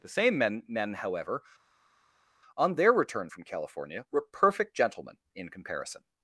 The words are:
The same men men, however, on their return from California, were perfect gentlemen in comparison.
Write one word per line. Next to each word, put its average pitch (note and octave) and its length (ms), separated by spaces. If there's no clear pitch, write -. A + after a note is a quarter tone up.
The - 80
same A3 260
men A2+ 320
men, G#2+ 280
however, F#2+ 480
on F3 180
their F#3+ 180
return A2+ 360
from E2+ 160
California, D2+ 680
were C#3+ 220
perfect G3+ 440
gentlemen A2 400
in F2+ 140
comparison. F2 560